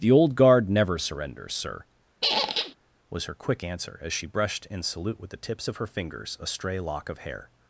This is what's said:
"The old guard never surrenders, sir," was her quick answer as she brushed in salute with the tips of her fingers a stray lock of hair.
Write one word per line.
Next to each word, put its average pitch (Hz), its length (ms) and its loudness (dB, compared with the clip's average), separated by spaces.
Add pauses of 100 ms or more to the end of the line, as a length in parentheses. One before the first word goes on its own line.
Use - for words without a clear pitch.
"The 110 100 4
old 147 220 8
guard 127 340 8
never 98 300 4
surrenders, 71 560 -6
sir," - 320 -8 (1200)
was 87 160 -6
her 82 80 -8
quick - 320 -2
answer 87 380 -8
as 85 100 -6
she - 140 -6
brushed - 400 -2
in 92 160 -8
salute 98 360 -6
with 92 120 -14
the - 100 -14
tips - 260 -8
of - 120 -6
her 113 100 -6
fingers 80 540 -8
a 82 80 -8
stray 95 320 -4
lock 76 280 -6
of 80 120 -10
hair. 57 320 -12 (180)